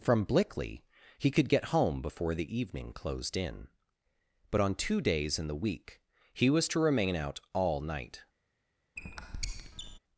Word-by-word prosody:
From 115 Hz, -5 st, +4 dB
Blickley -, -, 0 dB, 0.4 s
he 140 Hz, -, +4 dB
could 145 Hz, +3 st, +4 dB
get 140 Hz, -, +4 dB
home 115 Hz, -, +2 dB
before 85 Hz, +5 st, -3 dB
the 85 Hz, +7 st, -4 dB
evening 70 Hz, -, -5 dB
closed 65 Hz, -3 st, -5 dB
in; -, -, -5 dB, 0.8 s
but 105 Hz, -, +3 dB
on 100 Hz, -1 st, +3 dB
two 210 Hz, -, 0 dB
days 75 Hz, -, +1 dB
in 80 Hz, -3 st, -5 dB
the 75 Hz, -, -4 dB
week -, -, -5 dB, 0.3 s
he 125 Hz, +2 st, +4 dB
was 160 Hz, +2 st, +4 dB
to 165 Hz, -, +1 dB
remain 130 Hz, -, +3 dB
out 70 Hz, -3 st, -5 dB
all 90 Hz, -6 st, +1 dB
night. 75 Hz, -4 st, -7 dB
95 Hz, 145 wpm, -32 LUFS, -, 0.8 s, From